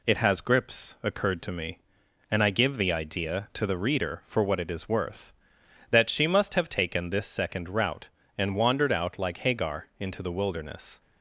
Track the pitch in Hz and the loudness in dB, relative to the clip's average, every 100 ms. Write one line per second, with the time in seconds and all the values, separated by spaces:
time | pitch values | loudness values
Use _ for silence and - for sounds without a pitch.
0 | - 101 113 98 - 123 - - - - | 2 4 4 2 2 2 2 -8 -8 -6
1 | 110 - 101 90 - 87 82 - _ _ | -6 -2 -2 -2 -4 -6 -6 -10 _ _
2 | _ _ _ 107 107 98 131 135 92 80 | _ _ _ 2 2 4 2 2 0 0
3 | 78 92 80 90 104 - 104 90 107 147 | -2 -6 -2 -4 -6 -4 -2 0 0 0
4 | 82 73 - - 101 92 85 85 - 110 | -2 -6 -4 0 2 0 -2 -6 -2 -2
5 | 82 - - _ _ _ _ - - 117 | -2 -8 -20 _ _ _ _ -20 4 4
6 | 113 - 156 190 202 - 165 - 90 87 | 4 2 4 4 2 0 0 -2 0 0
7 | 87 98 - - 90 92 85 104 98 - | 0 -2 -2 -2 -2 -4 -4 0 0 -2
8 | - _ _ - 98 98 113 135 143 92 | -14 _ _ -2 0 4 2 4 2 2
9 | 87 - 92 87 131 117 82 76 - _ | 0 -2 -4 0 -2 0 -2 -4 -10 _
10 | 95 - 90 87 101 82 76 - - - | -6 -4 -4 -2 -2 -2 -8 -12 -12 -16
11 | _ _ | _ _